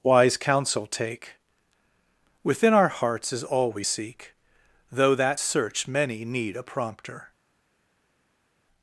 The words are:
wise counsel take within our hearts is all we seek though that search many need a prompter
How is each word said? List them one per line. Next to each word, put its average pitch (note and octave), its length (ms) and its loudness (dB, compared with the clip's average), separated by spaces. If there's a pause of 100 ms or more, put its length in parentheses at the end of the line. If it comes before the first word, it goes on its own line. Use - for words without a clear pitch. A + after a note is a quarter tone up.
wise B2+ 320 6
counsel C3+ 520 -2
take - 480 -8 (1080)
within A3 300 2
our G3 140 6
hearts A#2 440 -2
is A#2+ 120 -6
all B2+ 280 0
we G#2 120 -8
seek - 520 -8 (600)
though C3+ 240 4
that C3+ 240 0
search - 500 -4
many B2+ 380 -4
need A#2 300 -6
a B2 80 -10
prompter A#2+ 640 -10 (1600)